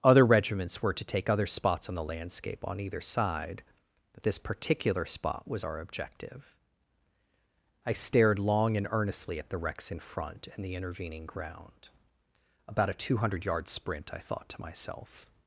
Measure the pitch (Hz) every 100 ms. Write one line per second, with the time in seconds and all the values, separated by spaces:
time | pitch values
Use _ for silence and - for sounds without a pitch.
0 | 131 131 120 113 - 101 90 - 101 -
1 | - 98 101 107 98 - 98 85 - 90
2 | 78 80 85 - - - - 95 98 -
3 | - - 101 78 80 80 - _ _ _
4 | _ - - - - 104 - - - 90
5 | 80 - 80 - - 113 80 78 85 -
6 | 69 _ - 139 - _ _ _ _ _
7 | _ _ _ _ _ _ _ _ 120 110
8 | - 123 110 101 101 104 113 107 101 110
9 | 104 - - 82 - 90 80 - - 82
10 | - - 78 - - - 95 90 92 87
11 | 85 80 78 - 80 - - _ - _
12 | _ _ _ _ _ _ - 104 101 -
13 | - 110 110 87 95 82 80 - - 76
14 | - - - - - - 80 80 - -
15 | - - - _